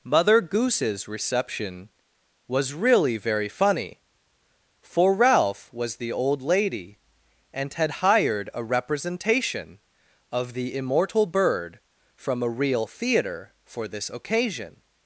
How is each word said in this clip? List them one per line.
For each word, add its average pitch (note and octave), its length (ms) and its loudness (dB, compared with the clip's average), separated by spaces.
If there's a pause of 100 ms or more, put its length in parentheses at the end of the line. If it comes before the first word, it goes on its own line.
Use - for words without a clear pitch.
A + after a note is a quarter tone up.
Mother F3 380 4
Goose's F3+ 680 0
Reception G#2+ 800 -4 (580)
was C3 260 -2
really E3+ 440 2
very G#2+ 320 -2
funny, D#3+ 500 0 (800)
for F#3 320 2
Ralph F#3+ 580 4
was A#2 260 -6
the A#2 140 -4
old C3 300 0
lady, C3+ 560 -2 (560)
and C#3 220 -6
had D#3 260 -2
hired D3 540 2
a A#2+ 80 -4
representation C#3+ 1120 -2 (540)
of B2 220 -4
the B2 220 -4
immortal D3+ 520 0
bird B2+ 520 0 (360)
from B2+ 260 -4
a A#2+ 80 0
real A#2+ 380 0
theatre G#2 680 -2 (100)
for A2 240 -8
this G2+ 220 -8
occasion. C3 720 -4 (240)